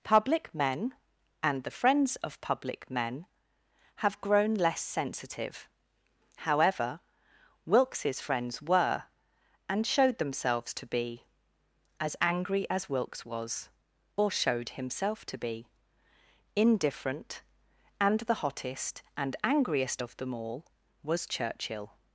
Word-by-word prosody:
Public 260 - +4
men, 155 - 0 0.5
and 140 -4 +2
the - - -5
friends 270 +1 +4
of - - -7
public - - -4
men, 125 - -3 0.7
have 205 -2 +1
grown 205 +2 +4
less 170 -5 +2
sensitive. - - -5 0.7
However, - - +3 0.6
Wilkes's 225 - +4
friends 125 +2 -2
were, 180 +4 +3 0.6
and 210 +4 +1
showed 260 -1 +5
themselves 125 -4 -1
to - - -6
be, 120 -1 -3 0.7
as 155 -1 -2
angry 180 +3 +2
as 190 0 -1
Wilkes 130 -4 -3
was, 115 -1 -5 0.5
or 210 0 +4
showed 120 -9 +1
himself 195 - -3
to - - -7
be, 115 -1 -5 0.9
indifferent, 160 - +2 0.6
and 200 +2 +5
the 230 -1 0
hottest 135 -2 -4
and 140 -2 -2
angriest 150 - +2
of 125 0 -6
them 130 -1 -4
all 115 +6 -7 0.4
was 165 +3 -1
Churchill. 110 -3 -4
155 Hz, 115 wpm, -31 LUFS, 125-210 Hz, 0.9 s, showed